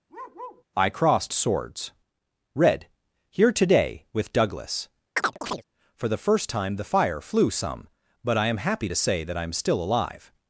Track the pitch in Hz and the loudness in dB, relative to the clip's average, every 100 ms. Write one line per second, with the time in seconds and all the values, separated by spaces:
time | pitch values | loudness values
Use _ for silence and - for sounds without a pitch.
0 | _ 359 508 339 - - _ - 95 - | _ -16 -16 -14 -16 -16 _ -2 -2 2
1 | 165 113 - - 123 85 58 - - _ | 2 2 -2 -4 -2 -2 -4 -12 -14 _
2 | _ _ _ _ _ 127 160 90 - _ | _ _ _ _ _ 2 4 4 -6 _
3 | _ _ _ - 226 233 180 160 71 55 | _ _ _ 4 4 4 4 4 4 -6
4 | _ 110 - 123 110 69 - - - _ | _ -4 0 0 0 -2 -8 -10 -10 _
5 | _ - - - - - - _ _ _ | _ -4 -4 -6 -8 -8 -10 _ _ _
6 | 117 107 - 214 - 110 98 101 101 196 | -2 0 2 2 0 -4 -2 -4 0 0
7 | 123 76 - 220 151 - 87 62 - _ | 0 -2 -2 0 0 0 -6 -8 -14 _
8 | _ _ 117 107 110 113 127 220 101 85 | _ _ -2 0 0 0 -2 -2 -2 -2
9 | - 90 80 85 85 85 - 117 85 117 | 0 -2 -2 -4 -4 -2 0 0 0 -2
10 | - - - _ | -2 -8 -20 _